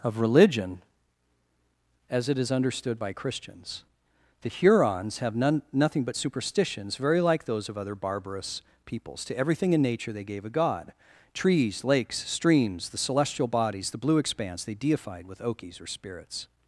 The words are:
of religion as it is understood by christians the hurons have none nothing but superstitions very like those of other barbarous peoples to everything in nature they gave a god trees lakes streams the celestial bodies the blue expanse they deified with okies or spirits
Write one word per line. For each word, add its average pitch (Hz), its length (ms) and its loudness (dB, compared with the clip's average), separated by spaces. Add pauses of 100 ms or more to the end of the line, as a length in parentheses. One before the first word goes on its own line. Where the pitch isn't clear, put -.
of 110 140 -2
religion 113 640 6 (1300)
as 123 180 -2
it 139 120 0
is 123 120 0
understood 127 460 0
by 101 160 -6
christians - 720 -10 (580)
the 120 80 -4
hurons 110 720 4
have 113 160 -2
none 139 260 4 (100)
nothing 143 320 2
but 120 140 -4
superstitions 123 800 -2
very 151 240 2
like 165 240 2
those 107 240 -4
of 104 100 -8
other 101 160 -6
barbarous 98 680 -6 (240)
peoples - 400 -10
to - 120 -4
everything 165 360 2
in 156 80 4
nature 120 320 0
they 104 100 -8
gave 101 220 -8
a 110 40 -8
god 123 440 -2 (400)
trees 151 500 2
lakes 127 480 0
streams 120 600 2
the 107 60 -10
celestial 135 520 0
bodies 107 420 -2
the 123 60 -10
blue 151 220 2
expanse 95 440 -4
they 110 120 -6
deified 98 520 -2
with 95 120 -14
okies 110 420 -6
or 82 60 -14
spirits - 600 -12 (200)